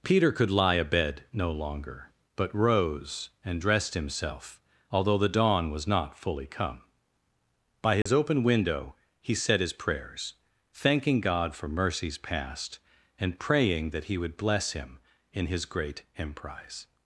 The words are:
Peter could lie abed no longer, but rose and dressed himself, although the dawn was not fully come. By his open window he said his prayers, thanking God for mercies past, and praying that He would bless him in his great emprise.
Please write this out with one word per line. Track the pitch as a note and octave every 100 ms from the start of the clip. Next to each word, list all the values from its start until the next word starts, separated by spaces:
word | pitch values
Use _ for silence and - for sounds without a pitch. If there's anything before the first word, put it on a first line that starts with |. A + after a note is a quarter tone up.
Peter | - F#3 E3
could | - A2
lie | G2 F#2
abed | F2 D#2 E2+ D2+ C#2+ -
no | A2 F2
longer, | D#2 D2+ D2 C#2+ B1 - _ _
but | - F#2
rose | G#2 A#2 A2 E2+ D2 C#2 - - _
and | F#2+ F2
dressed | F#2+ G#2+ -
himself, | F#2 D2 - E2+ - - - _ _ _
although | G2 G2 G2+
the | G2+
dawn | G#2+ A2 F#2+ D#2+
was | D2+
not | D#2+ G2 C#2+ -
fully | - C#2+ C2+
come. | - F2 B1 _ _ _ _ _ _ _ _ _ _
By | A2+ G2+
his | -
open | C3+ D3+ D3
window | A#2+ A#2 F2 D2 C#2 - _ _
he | -
said | A2 - G2+
his | F2
prayers, | - - D2 - - - - _ _ _
thanking | - C#3 C#3+ D3 B2+
God | G2 F2 E2+
for | - D2+
mercies | D#2 F#2 - E2 -
past, | - D#2+ C2+ C#2 - - _ _ _ _
and | F#2 F2
praying | - D3 A2+ E2 D#2
that | D#2
He | - F#2
would | E2+ D2+
bless | G#2+ G#2 -
him | D#2+ B1+ B1 _ _ _
in | G2+
his | E2+ F2+
great | - F2 D2 C#2+ _ -
emprise. | D2+ D2 D2 C#2 - - - _